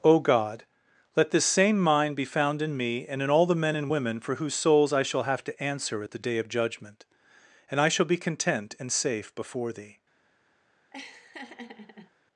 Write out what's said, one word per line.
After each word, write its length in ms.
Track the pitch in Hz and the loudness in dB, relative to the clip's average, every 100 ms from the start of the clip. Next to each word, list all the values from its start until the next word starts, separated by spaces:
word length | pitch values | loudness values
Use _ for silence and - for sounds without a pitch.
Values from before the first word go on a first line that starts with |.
O 160 | 156 160 | 8 6
God! 440 | 143 123 107 113 - _ _ _ _ | 6 2 2 -8 -18 _ _ _ _
let 140 | - 156 | 0 2
this 160 | 170 | 2
same 340 | - - 196 208 | 2 4 4 4
mind 360 | 170 147 151 | 4 2 0
be 100 | 143 | -4
found 360 | 131 156 143 147 | -4 -2 -2 -2
in 160 | 156 139 | -4 -4
me 280 | 120 120 | -4 -4
and 160 | - 135 | -6 -6
in 80 | 139 | 2
all 160 | 151 | 4
the 100 | 175 | 4
men 220 | 165 156 | 2 0
and 160 | 156 143 | -2 -2
women 300 | 151 120 113 | -2 -2 -4
for 160 | - 131 | -6 -4
whose 180 | 151 | -4
souls 380 | - 165 151 147 | 0 4 4 4
I 120 | 139 | 2
shall 200 | 135 139 | 0 -2
have 200 | 123 131 - | -2 -4 -6
to 180 | - | -8
answer 400 | 143 143 - 107 | -6 -6 -6 -8
at 80 | 104 | -8
the 80 | 113 | -8
day 200 | 120 113 | -4 -4
of 100 | 107 | -2
judgment, 580 | 117 117 - 104 107 - _ _ _ _ _ _ | -2 -2 -4 -18 _ -20 _ _ _ _ _ _
and 100 | 139 | 0
I 80 | 156 | 2
shall 180 | - 160 | 2 0
be 120 | 175 | 0
content 580 | 180 156 180 127 104 - | -2 -2 -2 -2 -6 -12
and 140 | 123 | -6
safe 420 | - 143 110 101 - | -4 -2 -4 -6 -12
before 360 | 110 127 117 | -8 -6 -8
Thee. 280 | 107 104 104 _ _ _ _ _ _ _ _ _ 269 - - - 294 262 311 240 220 208 - 190 _ _ | -8 -16 _ _ _ _ _ _ _ _ _ _ -20 -18 -20 -20 -18 -18 -16 -18 -18 -20 -20 -20 _ _